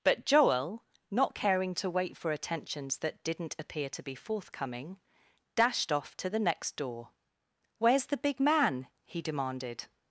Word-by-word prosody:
But - - +4
Joel, 225 - +5 0.3
not 255 +7 +2
caring 185 -2 +2
to 190 - -1
wait 180 0 -1
for 165 - -2
attentions 150 -3 -3
that 155 - -4
didn't 165 0 -3
appear 150 -2 -4
to - - -8
be 135 -2 -7
forthcoming, 155 - -6 0.6
dashed 235 - +4
off 145 -1 -1
to 185 - -3
the 220 +3 0
next 175 -7 0
door. 120 -4 -6 0.7
"Where's 245 +4 +5
the 285 - 0
big 285 -2 -1
man?" 270 - +4 0.2
he 170 - -6
demanded. 130 -6 -4
170 Hz, 155 wpm, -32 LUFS, 135-220 Hz, 0.7 s, Joel